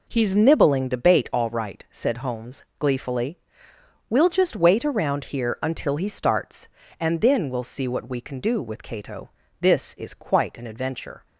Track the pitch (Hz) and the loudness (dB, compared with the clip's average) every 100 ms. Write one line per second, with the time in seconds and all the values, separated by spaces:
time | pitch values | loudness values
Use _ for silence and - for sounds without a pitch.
0 | _ 226 214 196 226 277 165 135 131 123 | _ 0 2 4 6 6 4 4 -2 2
1 | 175 175 - 127 117 117 107 - - - | 4 4 2 -2 -2 -2 -6 -10 -14 -4
2 | 135 120 131 113 113 127 - _ 147 135 | -2 -2 -6 -6 -8 -10 -12 _ 0 0
3 | - 123 127 175 _ _ - _ _ _ | -2 -2 -2 -6 _ _ -20 _ _ _
4 | _ 240 339 370 359 196 170 214 294 240 | _ 2 4 4 0 4 4 4 0 0
5 | 151 143 - 139 120 - 156 160 143 147 | 0 -2 -4 -4 -2 -2 -4 -2 -2 -2
6 | 202 - - 107 - - - _ - _ | -2 0 0 0 -2 -8 -8 _ -20 _
7 | 160 165 226 277 143 123 123 - 127 123 | -2 2 2 2 0 -4 -4 -2 -2 -4
8 | 123 123 - 135 196 240 113 107 - 110 | -4 -8 -6 -4 -2 -2 -4 -10 -8 -10
9 | - 101 95 _ _ _ 180 151 - - | -10 -12 -14 _ _ _ 2 2 0 -4
10 | - - - 180 107 - 117 113 131 131 | -10 -10 0 0 0 -6 -12 -6 -6 -6
11 | - - _ | -12 -16 _